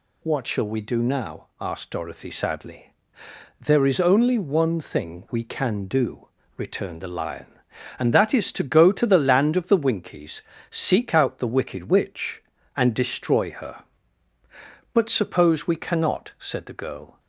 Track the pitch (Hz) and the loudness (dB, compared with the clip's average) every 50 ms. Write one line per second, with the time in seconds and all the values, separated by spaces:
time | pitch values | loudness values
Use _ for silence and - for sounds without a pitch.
0 | _ _ _ _ _ 160 156 139 123 - - - 110 104 110 110 107 - 123 113 | _ _ _ _ _ -2 -2 -2 -2 -4 -2 -2 -2 -2 -2 -6 -4 -2 -2 0
1 | 117 123 139 135 110 82 78 - - _ _ _ 101 92 87 - - _ - 90 | 0 0 0 -2 -4 -6 -10 -14 -18 _ _ _ -6 -6 -6 -6 -8 _ -8 -8
2 | 85 85 82 - - 90 - - - 87 80 78 - 82 82 - - _ _ _ | -6 -8 -10 -12 -12 -12 -6 -4 -4 -4 -4 -6 -8 -16 -16 -18 -20 _ _ _
3 | _ _ _ - - - - - - _ _ _ - - 151 147 139 139 131 - | _ _ _ -20 -20 -20 -20 -20 -20 _ _ _ 0 2 4 4 4 4 2 2
4 | 175 175 190 220 240 247 254 226 175 139 139 160 165 165 165 165 - - - 143 | 4 4 6 6 4 4 2 0 -2 -2 0 0 2 2 0 -2 -4 -2 -4 -4
5 | 92 82 85 87 - _ - 117 113 _ - - 139 120 107 101 98 95 131 135 | -4 -4 -10 -12 -10 _ -4 -4 -4 _ -6 -4 -2 -2 -2 -4 -4 -2 0 0
6 | 123 87 76 - - _ _ _ _ _ _ - 104 - - - 107 92 82 82 | 0 0 -4 -10 -18 _ _ _ _ _ _ -10 -10 -8 -6 -8 -8 -8 -8 -10
7 | 92 90 90 85 82 80 69 69 - - _ - _ _ - - - - - - | -10 -8 -6 -6 -6 -6 -6 -10 -14 -18 _ -20 _ _ -20 -20 -18 -18 -6 -2
8 | 127 120 117 160 220 - - 240 - - - - 160 127 - 156 165 180 202 - | 0 2 4 4 4 4 2 0 0 -2 -4 -4 -4 4 6 8 8 8 6 2
9 | 240 208 202 165 143 131 127 131 147 151 156 180 170 - 208 170 139 135 113 92 | 2 4 4 4 6 4 4 4 4 2 0 0 2 2 2 4 4 0 0 -2
10 | - - - 73 76 78 - - _ _ - - - _ - - - - 180 226 | -6 -12 -16 -14 -14 -14 -16 -16 _ _ -20 -20 -20 _ -8 -6 0 2 2 2
11 | 240 - - 160 139 123 - _ 131 113 120 131 123 - - 92 85 101 175 - | 2 2 2 4 4 2 0 _ -4 0 0 0 0 -2 -8 -10 -2 2 2 2
12 | - - _ - - - - - _ _ _ _ _ _ _ - 127 123 110 120 | 2 0 _ -10 -10 -10 -10 -14 _ _ _ _ _ _ _ 2 2 2 2 0
13 | 123 - - - - - 139 113 98 85 - - 78 71 - - - _ _ _ | -2 -2 -4 -8 -2 0 0 0 0 -2 -8 -12 -12 -12 -14 -16 -20 _ _ _
14 | _ _ _ _ _ _ _ _ _ _ - - - - - _ _ _ _ 233 | _ _ _ _ _ _ _ _ _ _ -20 -20 -20 -20 -20 _ _ _ _ 0
15 | 220 - - - 208 - - 180 175 170 160 147 - - 170 160 - - 175 165 | 0 0 -2 -2 -2 0 2 4 4 4 4 0 0 -4 -4 -4 -2 -4 -2 0
16 | 160 143 76 - _ - - _ - - - 95 82 - - - - 78 73 73 | 0 0 -2 -4 _ -16 -20 _ -10 -8 -8 -8 -8 -10 -12 -10 -10 -10 -10 -10
17 | 73 - _ _ _ | -14 -18 _ _ _